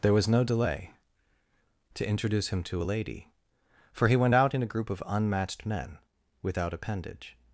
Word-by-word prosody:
There 105 0 +5
was 105 0 +5
no 115 +2 +5
delay, 120 0 -1 1.0
to - - -4
introduce 105 -1 0
him 90 -2 -3
to 90 -1 -4
a - - -2
lady, 105 +4 -5 0.6
for 115 - +3
he 130 - +6
went 125 -1 +5
out 130 +2 +7
in 130 -2 0
a - - 0
group 110 -1 -4
of 95 - -5
unmatched 100 -2 -1
men, 110 -1 -6 0.4
without 90 -2 -3
appendage. 95 0 -8
105 Hz, 175 wpm, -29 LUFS, 95-115 Hz, 1.0 s, out